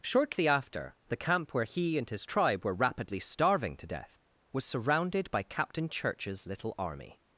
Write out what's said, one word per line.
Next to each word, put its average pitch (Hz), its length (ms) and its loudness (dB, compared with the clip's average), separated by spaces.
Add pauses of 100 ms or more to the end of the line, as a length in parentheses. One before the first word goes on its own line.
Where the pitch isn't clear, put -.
Shortly 247 440 4
after, 131 480 0 (140)
the 117 80 0
camp 170 360 0
where 120 120 2
he 170 320 0
and 123 120 -2
his 104 160 -4
tribe 131 380 2
were 101 100 2
rapidly 101 460 0
starving 147 580 2
to - 100 -14
death 73 300 -8 (360)
was 131 120 0
surrounded 165 680 0
by 101 120 0
Captain - 460 -4
Church's - 580 -4
little 95 320 -6
army. 76 420 -8 (160)